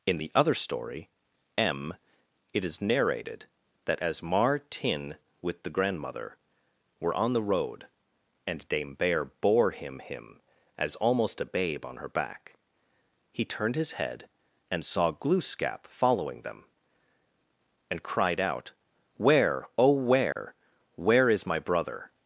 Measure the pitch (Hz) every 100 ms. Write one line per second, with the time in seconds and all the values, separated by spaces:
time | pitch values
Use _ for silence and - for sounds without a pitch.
0 | - 85 78 - 151 - - 62 58 67
1 | 104 _ _ _ _ - 107 69 73 -
2 | _ _ _ _ _ - 90 - 101 127
3 | 107 60 - - - _ _ _ - 78
4 | 85 78 82 95 120 143 _ - 131 76
5 | 71 73 _ _ 87 - 87 78 98 87
6 | 67 60 53 - _ _ _ _ _ _
7 | 85 76 113 120 104 95 65 53 - _
8 | _ _ _ _ - 80 - 78 71 69
9 | 90 82 71 _ 101 113 104 - 69 65
10 | - 64 57 53 _ _ _ - 76 -
11 | 113 127 107 - - 92 90 71 64 62
12 | 69 82 62 - - _ _ _ _ _
13 | _ _ _ - 113 - 110 135 160 -
14 | 65 62 - _ _ _ _ 87 - 98
15 | 85 78 135 185 - - 64 52 - -
16 | 127 113 73 60 57 107 _ _ _ _
17 | _ _ _ _ _ _ _ _ _ 85
18 | - - 92 87 92 62 - _ _ _
19 | _ - 117 151 95 67 - - 131 139
20 | 123 131 98 - 52 _ _ _ _ -
21 | 87 120 127 104 92 80 76 87 78 52
22 | - _